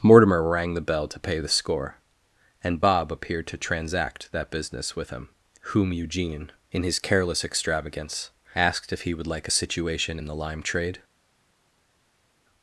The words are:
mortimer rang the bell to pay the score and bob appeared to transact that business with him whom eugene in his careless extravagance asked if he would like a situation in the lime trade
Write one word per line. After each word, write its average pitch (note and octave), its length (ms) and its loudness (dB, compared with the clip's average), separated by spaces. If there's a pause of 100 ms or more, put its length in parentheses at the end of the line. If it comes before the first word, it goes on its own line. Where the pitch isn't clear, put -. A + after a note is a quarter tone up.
mortimer G#2+ 380 12
rang E2+ 320 0
the E2+ 80 -4
bell D2+ 260 -2
to - 120 -14
pay E2 200 -4
the D2 80 -6
score - 500 -4 (640)
and F2 180 -2
bob F2 320 2
appeared E2 380 -8
to - 80 -10
transact E2 720 -4
that D#2 180 -6
business - 460 -8
with D#2+ 160 -8
him B1+ 180 -12 (440)
whom F#2+ 200 2
eugene E2 600 -6 (180)
in F#2 140 -2
his F2 160 -2
careless F#2 420 0
extravagance D2+ 880 -6 (240)
asked F2 380 0
if F2+ 80 -6
he F2 120 -4
would D#2+ 140 -6
like D#2+ 220 -6
a - 40 -2
situation E2 680 -4
in D2+ 100 -10
the D#2 80 -8
lime D#2 300 -8
trade F2 340 -4 (1600)